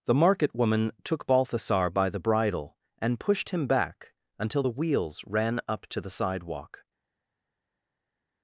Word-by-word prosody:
The 120 - +3
market 165 - +4
woman 110 -2 +2
took 160 - -3
Balthasar 115 -8 +3
by 95 +1 +2
the - - -5
bridle, 110 -9 0 0.2
and 120 +1 -1
pushed 205 -1 0
him 170 -7 -2
back - - -1 0.3
until 110 +7 0
the 130 -2 +1
wheels 140 - -2
ran 110 +4 0
up 110 -2 -5
to - - -4
the 95 - -10
sidewalk. 85 -6 -3
110 Hz, 140 wpm, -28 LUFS, 95-130 Hz, 0.3 s, market